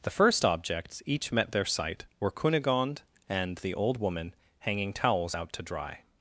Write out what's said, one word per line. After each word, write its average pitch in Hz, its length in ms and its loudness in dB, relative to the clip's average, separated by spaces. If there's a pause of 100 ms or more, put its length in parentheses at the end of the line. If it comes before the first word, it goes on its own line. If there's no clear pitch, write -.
The - 80 -2
first 208 360 4
objects 85 600 -2
each - 280 -2
met 113 180 2
their 98 140 2
sight - 400 -4 (160)
were 98 100 0
Cunegonde 143 680 0 (260)
and 92 300 -2
the 95 160 -4
old 113 240 0
woman 87 360 -2 (260)
hanging 101 340 -4
towels 90 420 0
out 85 200 -6
to - 100 -12
dry. 76 380 -8 (200)